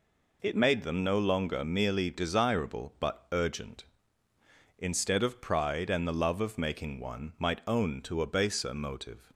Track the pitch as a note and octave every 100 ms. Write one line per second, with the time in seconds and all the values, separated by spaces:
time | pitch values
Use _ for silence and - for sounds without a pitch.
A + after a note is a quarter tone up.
0 | _ _ _ _ - - B2+ B2+ D#2 F2
1 | F#2 G2+ G2 F#2+ F#2 C2 D2+ F#2 G#2 G2
2 | F2+ D2 E2+ G2+ A#2+ G2+ C#2 A1+ C#2 _
3 | D2+ - _ F2 E2+ - - - - _
4 | _ _ _ _ _ - _ _ F#2 E2+
5 | - G2 B2 - - E2 D2 D2+ F2+ F2+
6 | E2+ E2 E2 F2 A2 F#2+ D#2 D2 D#2 C2
7 | B1 A#1+ D#2 - E2+ E2+ - A#2 F#2 C2+
8 | - E2 D2 F#2+ G2+ - C2 C#2+ C#2+ C2+
9 | - A1+ -